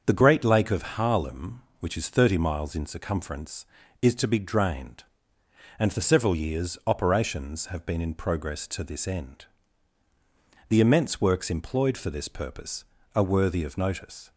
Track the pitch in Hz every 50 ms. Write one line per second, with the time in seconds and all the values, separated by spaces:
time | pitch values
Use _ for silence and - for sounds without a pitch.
0 | _ - 107 - 127 139 156 156 - 113 110 110 110 - 104 82 - - - -
1 | 110 120 117 95 76 65 65 65 76 95 117 123 _ _ _ _ - 82 - -
2 | - - - 127 123 107 98 85 82 80 76 76 76 73 - 78 73 - - 85
3 | - - 101 95 87 - 69 71 78 - - - - _ _ - - _ _ _
4 | - 123 120 123 - 110 117 110 98 - - 107 101 90 76 67 65 58 60 -
5 | - _ _ _ _ _ _ _ _ _ _ _ - - - - 110 101 - -
6 | - - 156 147 113 104 87 78 78 78 80 82 87 85 - - _ 110 110 -
7 | 95 90 92 107 113 - - 76 67 67 76 82 - - 90 82 - - 85 82
8 | 82 82 78 - - - 85 80 76 76 76 - - - - - 80 73 80 -
9 | - 98 92 87 69 65 69 - - _ _ _ _ _ _ _ _ _ _ _
10 | _ _ _ _ _ _ _ _ _ _ _ _ _ _ 110 110 110 117 135 165
11 | 160 - - - 107 95 92 90 - - 90 80 - - - 127 135 135 127 -
12 | - 92 71 73 71 - _ - 71 64 - - - - - - - _ _ _
13 | _ _ _ 110 101 92 98 98 98 92 82 90 78 71 - 98 92 98 92 -
14 | - - - - - - _